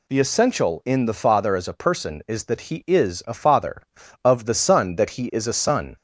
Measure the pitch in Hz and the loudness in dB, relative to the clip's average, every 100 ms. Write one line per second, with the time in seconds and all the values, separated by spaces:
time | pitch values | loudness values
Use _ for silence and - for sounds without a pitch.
0 | _ 135 135 - 233 - 104 80 - 131 | _ 0 2 2 2 2 -2 -2 -2 0
1 | 113 104 120 107 104 92 92 - 175 175 | 0 0 2 2 2 -2 -4 -4 -2 -2
2 | 87 76 - 110 - 117 - 160 - 180 | -6 -10 -8 -8 -6 -8 -6 -10 0 0
3 | 104 87 - 117 151 - - - _ _ | 0 -4 -10 0 2 2 0 -12 _ _
4 | - _ 123 123 113 110 - 185 95 87 | -20 _ 2 2 0 0 4 4 2 -2
5 | 104 - 120 113 110 - - 135 69 - | -2 -2 -6 -4 -4 -4 -2 -2 -4 -14